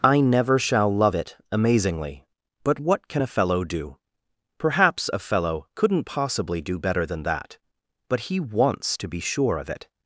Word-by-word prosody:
I 135 +2 +7
never 130 -1 +4
shall 105 -5 +3
love 105 -1 +3
it 85 -2 -5 0.2
amazingly, 95 -11 +1 0.4
but 145 0 +1
what 180 +7 0
can 145 - -1
a 135 - +1
fellow 90 -6 0
do."" 75 -4 -7 0.6
Perhaps - - +3
a' - - -2
fellow' 80 -2 -1
couldn't 200 -8 +2
possibly 125 - -3
do 90 +4 -5
better 90 -2 -1
than 85 -4 -7
that; - - -4 0.5
but 125 -2 -2
he 190 0 -1
wants 120 - 0
to - - -7
be 85 - -7
sure - - 0
of - - -8
it. - - -10
105 Hz, 175 wpm, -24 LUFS, 85-130 Hz, 0.6 s, I